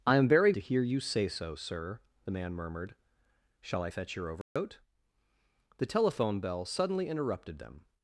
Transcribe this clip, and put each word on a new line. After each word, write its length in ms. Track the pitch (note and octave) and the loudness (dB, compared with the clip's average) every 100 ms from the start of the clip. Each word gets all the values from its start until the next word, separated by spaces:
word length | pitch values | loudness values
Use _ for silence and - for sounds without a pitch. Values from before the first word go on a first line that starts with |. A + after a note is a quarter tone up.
"I 100 | - | 6
am 120 | C#3 C3 | 6 8
very 240 | D#3 G3+ | 8 6
to 60 | G2+ | 2
hear 240 | - B2+ | 0 0
you 160 | B2 C3 | 2 -2
say 280 | - A2+ F#2+ | 0 0 0
so, 280 | - E2 | -2 -8
sir," 440 | D#2 - E2+ E2+ A2 _ _ | -8 -8 -6 -6 -10 _ _
the 60 | - | -6
man 220 | F#2 F2+ | -4 -4
murmured. 420 | F2 E2+ E2 F#2 - _ _ _ _ _ _ | -6 -6 -6 -10 -12 _ _ _ _ _ _
"Shall 220 | - F2+ | -6 -4
I 80 | E2+ | -2
fetch 300 | F#2+ F#2 - | -6 -8 -6
your 120 | E2+ | -6
overcoat?" 520 | D#2+ - D3 G3 - _ _ _ _ _ _ _ _ _ - | -8 -6 -6 -6 -12 _ _ _ _ _ _ _ _ _ -6
The 100 | C3 | 0
telephone 540 | A3 A3 - A2+ G2+ | 2 2 2 0 0
bell 240 | F#2 F2+ | -2 -4
suddenly 420 | F2+ - F#3 F#3+ F#3 | -4 -2 0 0 -2
interrupted 540 | D#3 C3+ F#2+ - D#2 | -2 -2 -2 -6 -12
them. 260 | A1+ C#2 _ _ | -14 -16 _ _